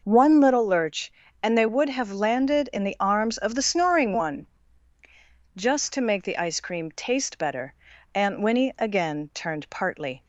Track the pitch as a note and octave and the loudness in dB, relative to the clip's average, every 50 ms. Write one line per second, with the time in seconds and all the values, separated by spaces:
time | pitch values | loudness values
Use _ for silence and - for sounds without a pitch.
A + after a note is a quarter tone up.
0 | _ G3+ G#3 A#3+ C4+ D#4 D#4 D4+ C#4 C4+ B3+ A#3+ A3+ G3+ F#3 E3+ D#3+ D#3 - - | _ 4 6 6 8 8 8 8 8 6 6 4 2 2 2 0 0 -2 -6 -8
1 | - - _ _ _ _ _ _ - A3 A#3 A3+ A3 A3 A3 C4+ D4+ C#4+ C4 B3 | -12 -12 _ _ _ _ _ _ 0 2 4 4 2 2 2 0 0 0 0 -4
2 | A#3+ G3 G3 G3 G#3 A3 A#3 B3+ C4+ C4+ D4 D4 C#4+ - - G#3 G3+ G3 - _ | -6 -6 -4 -2 0 0 2 0 0 2 2 0 0 -2 -4 -4 -4 -4 -2 _
3 | G3 G3 G3+ G#3 A3 A3+ A3 - - A3 A#3 C#4 C4 - - E4+ F4 F4+ F4 E4 | 0 0 2 0 0 -2 -4 -4 -4 -4 -2 -2 -4 -2 0 0 2 2 4 2
4 | C4+ G#3+ F#3 E3+ E3 D#3 C#3+ C#3+ - _ _ _ _ _ _ _ _ _ _ _ | 2 2 0 -2 -2 -2 -6 -8 -12 _ _ _ _ _ _ _ _ _ _ _
5 | - _ _ - _ _ _ _ _ _ _ F#3 F#3+ B3 C#4+ C#4+ - - - C#4 | -20 _ _ -20 _ _ _ _ _ _ _ -4 -2 0 0 0 -2 -4 -4 -4
6 | B3 A3 G3+ F#3+ - G3 - - F3 E3+ D#3+ - - - F3+ E3+ D#3+ D#3+ - - | -2 0 -2 -2 -2 -6 -4 -4 -4 -4 -6 -8 -8 -8 -8 -8 -8 -8 -10 -10
7 | - - B3 C4+ B3+ - - _ E3 D3 C3 B2+ B2+ C3+ - _ _ - - - | -4 -2 -2 -2 -2 -6 -6 _ -6 -6 -4 -6 -10 -12 -14 _ _ -20 -20 -20
8 | _ _ _ G3 G3+ G3+ - - G3+ A3 A#3 B3 C4 C4 - - A3+ A3 G3+ F#3+ | _ _ _ -2 -2 -2 -2 -2 0 0 2 2 0 -2 -2 -4 -4 -2 0 -2
9 | E3+ D#3 D3 D3 D3+ D3 _ - - E3+ D#3 D3+ D3 _ - - G3 F3+ E3 - | -2 -2 -4 -6 -8 -10 _ -10 -8 -6 -6 -6 -10 _ -8 -4 -4 -4 -4 -4
10 | D3+ C3+ B2+ C3 _ | -8 -8 -8 -10 _